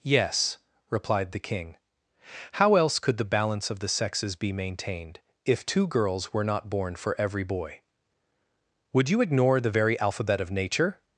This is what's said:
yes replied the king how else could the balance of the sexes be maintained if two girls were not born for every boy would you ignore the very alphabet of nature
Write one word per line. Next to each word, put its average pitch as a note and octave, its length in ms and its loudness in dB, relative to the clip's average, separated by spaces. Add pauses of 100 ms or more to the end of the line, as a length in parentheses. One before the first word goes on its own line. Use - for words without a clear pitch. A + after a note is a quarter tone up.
yes C3 560 0 (320)
replied G2+ 420 -2
the G2 80 -8
king E2+ 380 -8 (760)
how G#3 220 6
else D#3+ 240 4
could A#2+ 180 2
the A2+ 80 0
balance G#2+ 440 0
of G2+ 100 -6
the G#2 80 -4
sexes G2+ 480 -2
be G2+ 160 -4
maintained F#2+ 680 -6 (260)
if B2 200 2
two G3 220 2
girls G2 460 0
were G#2+ 100 0
not G#2 260 -2
born F#2+ 260 -4
for - 240 -4
every G2+ 240 -2
boy F2+ 380 -6 (1120)
would C3 160 4
you G#3+ 120 2
ignore C3 400 4
the A2+ 100 0
very A2 300 2
alphabet G2+ 400 0
of F#2 120 -4
nature G2 480 -2 (180)